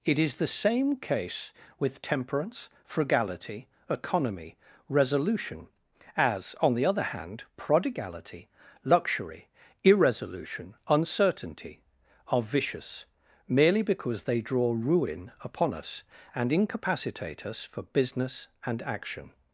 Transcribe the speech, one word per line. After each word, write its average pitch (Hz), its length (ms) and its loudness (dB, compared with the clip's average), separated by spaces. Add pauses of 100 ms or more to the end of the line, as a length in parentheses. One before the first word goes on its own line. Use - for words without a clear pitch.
It 147 140 2
is 160 180 0
the 160 120 -2
same 262 480 0
case - 580 -4 (240)
with 135 240 -2
temperance, 143 680 -4 (140)
frugality, 117 840 -2 (200)
economy, 113 720 -2 (320)
resolution: 139 800 0 (500)
As 113 420 0
on 139 140 4
the 123 140 2
other 202 260 0
hand, 92 300 -10 (120)
prodigality, 104 920 -2 (360)
luxury, 110 680 0 (340)
irresolution, 113 920 4 (140)
uncertainty, - 960 0 (460)
are 127 120 4
vicious, - 640 -4 (420)
merely 160 360 6
because 135 400 -2
they 120 180 0
draw 123 320 0
ruin 113 580 0 (100)
upon - 300 -2
us, - 300 -10 (320)
and 123 160 0
incapacitate 156 960 -2
us 107 220 -8
for - 160 -10
business 127 680 -2 (160)
and 117 180 -4
action. 101 520 -8 (200)